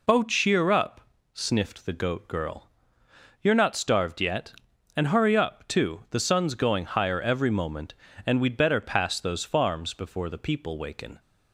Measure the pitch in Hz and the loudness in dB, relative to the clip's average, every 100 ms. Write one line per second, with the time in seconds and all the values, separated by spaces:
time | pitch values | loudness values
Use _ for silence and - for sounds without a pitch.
0 | - 240 226 - 202 196 170 202 - - | 4 4 2 0 2 2 4 2 0 -8
1 | _ _ _ - - 117 95 - - 82 | _ _ _ -10 0 0 0 -6 -8 -4
2 | 90 85 - 82 78 - _ _ _ _ | -2 -4 -6 -6 -6 -8 _ _ _ _
3 | _ - - _ 196 226 185 - - 107 | _ -20 -20 _ 2 4 2 0 0 2
4 | 87 - 90 101 - - _ _ _ - | 0 -2 -2 -2 -8 -20 _ _ _ -2
5 | 147 220 220 214 170 - - 185 104 85 | 2 2 4 2 0 -6 -2 0 0 -2
6 | - 120 - 180 175 123 120 101 87 - | -6 -4 0 2 0 0 0 0 0 0
7 | 95 90 113 127 135 104 80 76 78 - | 0 0 0 0 2 2 -2 -6 -10 -16
8 | - - - 123 127 117 156 131 - 101 | -20 -8 -2 0 0 2 2 2 0 0
9 | 90 - 92 85 - 156 117 82 82 - | 0 -2 -4 -4 -2 0 2 -2 -8 -10
10 | 92 92 87 82 - 147 82 78 73 71 | -8 -6 -6 -6 -6 -6 -6 -8 -8 -10
11 | 57 - _ _ _ | -16 -18 _ _ _